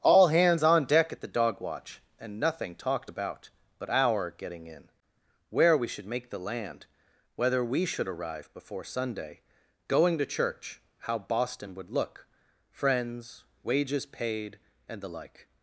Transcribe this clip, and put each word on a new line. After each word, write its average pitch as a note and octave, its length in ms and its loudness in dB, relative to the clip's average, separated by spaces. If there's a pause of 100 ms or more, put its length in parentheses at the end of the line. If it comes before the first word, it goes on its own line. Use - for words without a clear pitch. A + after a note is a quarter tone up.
All F3+ 260 10
hands E3+ 340 4
on D#3+ 220 6
deck D#3 280 4
at - 80 -12
the A2 60 -8
dog A#2 340 0
watch, D#2+ 400 -8 (180)
and G#2+ 200 -10
nothing A#2+ 340 -2
talked C3 380 -4
about, F#2+ 400 -8 (300)
but G2 100 -8
our A2 420 0
getting E2+ 340 -10
in; D#2 220 -16 (640)
where D#3 280 4
we A#2+ 120 -2
should G2 160 -10
make A#2+ 240 -8
the G2 100 -8
land; G2 460 -8 (500)
whether B2 300 0
we C#3 200 -2
should B2+ 220 -4
arrive E2 460 -8
before F#2 320 -10
Sunday; F#2+ 560 -6 (480)
going E3 280 4
to C#3+ 80 0
church; - 560 -4 (180)
how A#2 200 -4
Boston G#2+ 560 -4
would F#2 140 -12
look; A#2+ 380 -4 (440)
friends; A#2+ 720 -2 (180)
wages C3+ 440 0
paid; A2 520 -6 (300)
and G#2+ 140 -10
the F#2+ 80 -8
like. D#2+ 400 -14 (140)